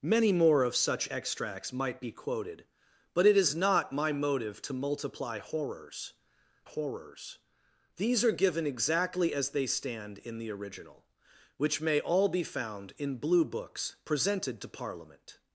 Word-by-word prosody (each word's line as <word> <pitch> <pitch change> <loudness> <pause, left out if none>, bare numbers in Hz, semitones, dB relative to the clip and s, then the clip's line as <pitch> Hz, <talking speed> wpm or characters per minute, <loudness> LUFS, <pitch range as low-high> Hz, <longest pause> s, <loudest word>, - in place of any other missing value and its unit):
Many 225 -1 +4
more 165 -6 +6
of 125 - 0
such - - +2
extracts - - -4
might 130 -1 -3
be 120 -3 -7
quoted, 435 -2 -6 0.5
but 180 - +4
it 210 0 +9
is 180 -7 +5
not 195 +3 +3
my 150 +2 0
motive 140 -7 -2
to 140 - -5
multiply 135 -4 -4
horrors 150 +7 -6 0.5
horrors. 150 -3 -8 0.6
These 230 +4 +3
are 235 - +6
given 170 -4 +1
exactly 165 +7 +1
as 140 -1 0
they 140 -1 0
stand 105 -4 -3
in 115 -1 -9
the 115 -1 -6
original, 100 -1 -11 0.5
which 150 +1 +1
may 155 -2 +3
all 185 +6 +3
be 180 -2 -1
found 105 -9 -6
in 140 -2 -3
Blue 165 +6 +4
Books - - -5
presented 150 - 0
to - - -8
Parliament. - - -11
145 Hz, 150 wpm, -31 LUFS, 125-180 Hz, 0.6 s, it